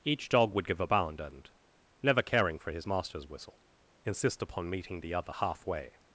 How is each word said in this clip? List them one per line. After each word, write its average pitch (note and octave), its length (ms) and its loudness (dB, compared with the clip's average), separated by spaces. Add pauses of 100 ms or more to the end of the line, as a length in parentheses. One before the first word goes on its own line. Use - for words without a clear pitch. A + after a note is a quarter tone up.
Each D3 260 -2
dog A2+ 260 6
would F#2+ 120 2
give F2 140 -2
a F2+ 80 2
bound F2+ 320 2
and, C#2 300 -12 (520)
never B2+ 200 4
caring F2+ 360 2
for - 140 -8
his E2 160 -6
master's F#2 400 -2
whistle, - 380 -16 (400)
insist - 400 -2
upon F2 260 -6
meeting F#2 300 -6
the E2+ 160 -4
other F2 160 -4
halfway. E2 640 -4 (180)